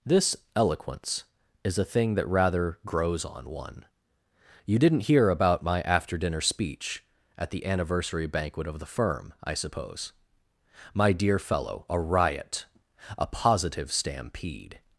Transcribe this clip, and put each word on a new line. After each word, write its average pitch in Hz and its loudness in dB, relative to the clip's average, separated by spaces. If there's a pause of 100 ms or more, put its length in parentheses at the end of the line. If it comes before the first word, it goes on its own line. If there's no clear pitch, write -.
This 185 4 (200)
eloquence - -2 (380)
is 95 -2
a 98 2
thing 113 2
that 95 0
rather 87 2
grows 85 0
on - -12
one. 71 -12 (800)
You 104 2
didn't 156 4
hear 135 6
about 87 4
my 87 0
after 87 0
dinner 82 -2
speech - -4 (340)
at 82 -6
the - -6
anniversary 87 -2
banquet 78 -4
of 78 -8
the 76 -10
firm, 90 -2 (100)
I 78 -4
suppose? - -8 (800)
My 104 4
dear 98 4
fellow, - -4
a 87 0
riot! 82 0 (520)
A - 0
positive 87 0
stampede. 67 -8 (180)